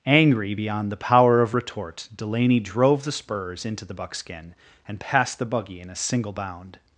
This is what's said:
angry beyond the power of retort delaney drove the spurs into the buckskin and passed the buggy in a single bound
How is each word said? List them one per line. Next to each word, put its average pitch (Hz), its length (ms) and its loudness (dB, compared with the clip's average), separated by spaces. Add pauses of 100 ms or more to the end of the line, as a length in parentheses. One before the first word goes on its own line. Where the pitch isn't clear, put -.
angry 127 480 4
beyond 104 400 -4
the 101 40 -6
power 123 440 6
of 117 160 0
retort 101 600 -6
delaney 117 460 2
drove 127 440 2
the 143 80 -8
spurs 92 520 -10
into 107 220 -8
the 92 80 -12
buckskin 87 640 -12 (320)
and 104 120 -10
passed - 380 0
the 123 80 -4
buggy 101 340 -6
in 90 80 -14
a 90 80 -14
single 113 360 -4
bound 92 460 -12 (200)